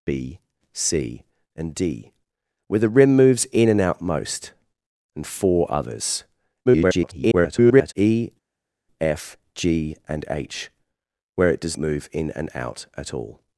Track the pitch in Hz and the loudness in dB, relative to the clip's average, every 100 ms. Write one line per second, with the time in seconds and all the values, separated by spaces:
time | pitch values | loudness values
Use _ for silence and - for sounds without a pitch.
0 | - 69 65 87 _ _ _ - - 82 | -6 -6 -8 -14 _ _ _ -8 -4 -2
1 | 60 58 _ _ _ - 82 73 90 58 | -4 -12 _ _ _ -12 -10 -4 -4 -4
2 | 55 _ _ _ _ _ _ 104 110 123 | -14 _ _ _ _ _ _ 0 2 6
3 | 139 135 131 123 - - 113 104 92 78 | 6 8 6 4 0 2 4 4 2 -2
4 | 85 76 52 - - _ _ _ _ _ | -4 -4 -6 -12 -14 _ _ _ _ _
5 | _ - 73 - 95 87 - 73 58 57 | _ -14 -14 -2 2 2 0 -2 -6 -8
6 | - - - _ _ _ 127 98 90 90 | -8 -8 -12 _ _ _ 2 4 4 0
7 | 85 - 85 90 82 - 120 135 - - | -4 -2 0 2 2 4 6 6 2 0
8 | 104 113 117 _ _ _ _ _ _ _ | 0 0 -4 _ _ _ _ _ _ _
9 | 80 76 - - _ - 87 82 78 76 | -4 -4 -8 -20 _ -4 -2 0 -4 -10
10 | - 76 73 76 65 - - _ _ _ | -10 -8 -6 -8 -8 -12 -16 _ _ _
11 | _ _ _ - 90 73 85 78 78 73 | _ _ _ 0 2 2 -4 -4 -4 -4
12 | - 78 78 - 78 - 62 - - - | -6 -6 -6 -6 -8 -8 -10 -12 -16 -14
13 | 71 67 53 50 _ | -10 -10 -12 -16 _